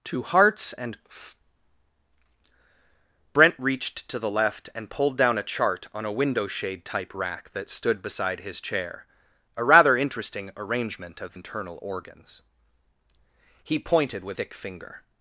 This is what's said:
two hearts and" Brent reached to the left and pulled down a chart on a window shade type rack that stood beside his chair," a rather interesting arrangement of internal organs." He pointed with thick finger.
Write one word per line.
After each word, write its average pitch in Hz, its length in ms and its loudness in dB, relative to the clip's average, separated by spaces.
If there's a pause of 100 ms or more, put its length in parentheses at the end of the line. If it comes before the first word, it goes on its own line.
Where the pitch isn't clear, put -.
two 127 200 -4
hearts 202 500 4
and" 120 240 -8 (2250)
Brent 160 260 8
reached 131 500 -4
to 131 80 -4
the 107 140 -2
left 107 420 0
and 110 160 -10
pulled 139 260 0
down 123 220 4
a 104 60 -2
chart - 500 -2
on 107 120 -6
a 107 60 -2
window 117 360 0
shade 95 380 -6
type 95 280 -6
rack 92 380 -6
that - 180 -8
stood 110 320 -2
beside 95 380 -4
his 95 200 -10
chair," - 460 -6 (520)
a 117 60 -2
rather 147 320 10
interesting 110 640 -4
arrangement 101 640 -6
of 92 140 -10
internal 92 500 -10
organs." - 580 -10 (1200)
He 156 140 0
pointed 143 460 2
with 95 160 -8
thick - 220 -6
finger. - 480 -12 (180)